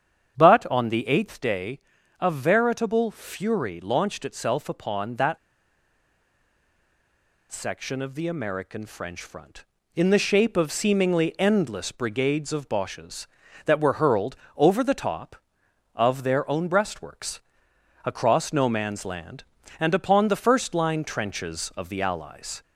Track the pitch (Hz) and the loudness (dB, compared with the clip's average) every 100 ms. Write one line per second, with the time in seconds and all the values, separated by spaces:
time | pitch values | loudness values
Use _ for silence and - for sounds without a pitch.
0 | _ _ _ - 165 208 - 127 117 113 | _ _ _ 8 8 8 4 -2 0 -2
1 | - 139 107 - 123 95 95 139 _ _ | 2 0 0 -6 -4 -2 -4 -12 _ _
2 | _ _ 185 147 131 214 240 226 226 226 | _ _ -2 0 2 4 2 -2 0 0
3 | 226 - - - 208 220 113 85 92 131 | -2 -6 -18 -6 -2 -2 -2 -6 0 0
4 | 202 - 131 - 120 135 - - 120 101 | 0 -4 -10 -4 -2 -2 -4 -8 -4 -4
5 | 104 120 139 - _ _ _ _ _ _ | -4 0 0 -2 _ _ _ _ _ _
6 | _ _ _ _ _ _ _ _ _ _ | _ _ _ _ _ _ _ _ _ _
7 | _ _ _ _ _ - - 95 - 131 | _ _ _ _ _ -8 -8 -8 -8 -8
8 | 135 135 165 170 107 95 95 110 107 - | -8 -6 -6 -4 -4 -6 -8 -12 -12 -10
9 | 87 87 - 85 73 - _ _ _ - | -10 -10 -16 -18 -18 -20 _ _ _ 0
10 | 180 202 - 196 226 180 151 - 208 202 | 4 4 4 2 4 0 -2 0 0 2
11 | 180 175 160 - 196 214 135 98 - - | 2 2 0 0 2 2 0 -4 -10 -4
12 | 117 107 135 151 143 151 131 107 95 - | -4 0 0 -2 -4 -8 -2 -4 -4 -10
13 | 82 - - _ _ - - 151 151 123 | -14 -16 -16 _ _ -8 0 2 2 2
14 | 147 107 110 - - - 160 202 262 - | 2 2 0 -8 -20 4 4 6 0 -2
15 | 104 82 123 - _ _ _ _ _ - | -4 -6 -12 -20 _ _ _ _ _ 2
16 | 120 131 127 135 143 151 175 185 214 - | 2 2 0 0 0 -2 2 0 0 -8
17 | 78 - - - _ _ _ _ _ _ | -16 -12 -12 -12 _ _ _ _ _ _
18 | 131 - 120 139 - 151 127 113 104 104 | -8 0 4 4 2 0 2 0 -4 -6
19 | 98 87 82 131 - _ - - 160 185 | -8 -10 -10 -18 -20 _ -20 -4 0 0
20 | - 202 208 196 226 254 - 170 160 156 | 4 4 4 2 2 2 2 -2 0 -2
21 | 151 - 104 - 87 80 - - 90 98 | -4 -4 -4 -6 -8 -8 -8 -10 -8 -2
22 | 95 87 73 - - - _ | -2 -2 -8 -16 -14 -14 _